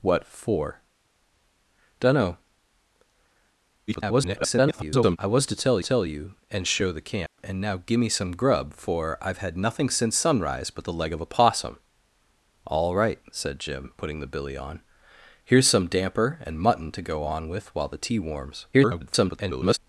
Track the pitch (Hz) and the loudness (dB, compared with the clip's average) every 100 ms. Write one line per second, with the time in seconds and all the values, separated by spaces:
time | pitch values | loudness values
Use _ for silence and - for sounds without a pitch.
0 | 95 87 - - - 92 73 - _ _ | 4 2 0 -10 -2 0 -2 -8 _ _
1 | _ _ _ _ _ _ _ _ _ _ | _ _ _ _ _ _ _ _ _ _
2 | 127 139 92 87 _ _ _ _ _ _ | 2 4 2 -4 _ _ _ _ _ _
3 | _ _ _ _ _ _ _ _ - 107 | _ _ _ _ _ _ _ _ -8 -6
4 | 104 120 139 - - 123 139 - 78 131 | 0 0 0 -2 0 2 2 0 0 2
5 | 107 85 98 123 139 - 135 110 - 127 | 4 2 0 0 0 0 2 2 2 0
6 | 87 76 82 - _ 101 92 - 95 78 | 0 -4 -10 -16 _ -4 -2 0 0 -2
7 | - 107 80 _ - 95 104 92 - 117 | -6 -6 -6 _ -10 -4 -4 -4 0 2
8 | 117 - 95 85 131 87 71 - - 85 | 2 0 -2 0 2 2 0 -8 -4 -2
9 | 80 - 95 92 95 85 107 - 135 - | -2 -4 -6 -6 -6 -2 -4 -2 -2 0
10 | 113 - 165 131 76 65 - - - 85 | 0 0 2 2 0 -4 -8 -8 -8 -4
11 | 80 80 - - 117 - - - _ _ | -4 -4 -4 6 6 6 -8 -12 _ _
12 | _ _ _ _ _ _ - 78 85 92 | _ _ _ _ _ _ -4 0 2 2
13 | 110 - - - 76 71 - 67 69 - | 0 -2 -12 -8 -8 -6 -8 -8 -10 -10
14 | 78 76 69 78 69 67 67 85 _ _ | -8 -6 -6 -6 -6 -8 -10 -12 _ _
15 | _ - - - - 123 131 107 87 92 | _ -20 -20 -20 4 6 6 4 2 0
16 | 92 - 117 160 - 80 104 - 80 - | 0 0 -2 -2 -8 2 2 2 -4 -8
17 | 82 78 76 78 80 95 - 80 73 76 | -6 -4 -2 -4 -6 -8 -8 -6 -6 -6
18 | - 113 78 73 69 - - 131 135 90 | -4 -2 -2 -6 -8 -14 4 6 6 2
19 | - - 95 - 101 65 92 - | -2 2 2 0 -4 0 2 2